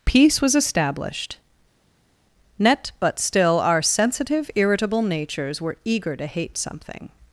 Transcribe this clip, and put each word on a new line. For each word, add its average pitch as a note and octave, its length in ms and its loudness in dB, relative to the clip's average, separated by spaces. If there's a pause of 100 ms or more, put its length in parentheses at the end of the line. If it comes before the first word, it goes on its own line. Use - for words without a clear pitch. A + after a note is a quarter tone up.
Peace C#4+ 360 6
was C4+ 140 2
established; - 800 -2 (1200)
net A3 400 2
but - 200 0
still E3+ 400 2
our D#3+ 220 2
sensitive, C4+ 760 -2
irritable G#3 480 0
natures D3+ 580 -4
were E3 240 -6
eager F#3+ 320 -2
to D3 100 -8
hate E3 300 -8
something. - 520 -12 (240)